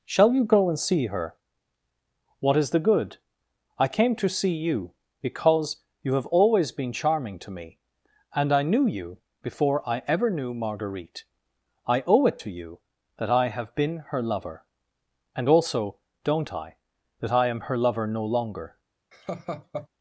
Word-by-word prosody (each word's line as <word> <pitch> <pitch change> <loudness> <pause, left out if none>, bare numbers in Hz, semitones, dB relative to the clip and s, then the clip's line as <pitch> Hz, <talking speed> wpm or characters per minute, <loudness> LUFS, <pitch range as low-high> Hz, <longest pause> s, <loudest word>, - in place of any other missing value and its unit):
Shall 210 +5 +6
you 260 -1 +4
go 210 -4 +5
and 160 -3 -2
see 155 -7 +1
her?" 90 -5 -6 1.0
"What 140 +1 +3
is 150 -2 +2
the 165 - +3
good? 215 +6 +2 0.6
I - - +3
came 225 +2 +2
to 195 - 0
see 185 -1 0
you, 155 - -3 0.3
because 160 -1 +1 0.2
you 135 -1 -2
have 135 -2 0
always 190 - +4
been 130 -5 -6
charming 130 - -1
to 100 - -14
me, 85 -4 -13 0.5
and 145 0 +1
I 140 0 +5
knew 225 - +2
you 90 - -4 0.2
before 145 -3 -1
I 120 +2 -2
ever 215 +11 +2
knew 135 - -4
Marguerite. 105 -6 -7 0.6
I - - +1
owe - - +6
it - - +1
to 105 - -9
you 85 -1 -12 0.4
that 110 0 -4
I 125 +1 +4
have 115 -1 -8
been 150 +3 -1
her 135 -4 -2
lover, 105 -8 -5 0.7
and 130 +3 -1
also, 155 -11 +3 0.3
don't 150 - -1
I, 80 -1 -9 0.4
that - - -5
I 125 0 +4
am 115 -2 -4
her 130 +2 -3
lover 120 -2 +1
no 110 0 -4
longer?" 110 -3 -4
130 Hz, 160 wpm, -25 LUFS, 110-160 Hz, 1.0 s, Shall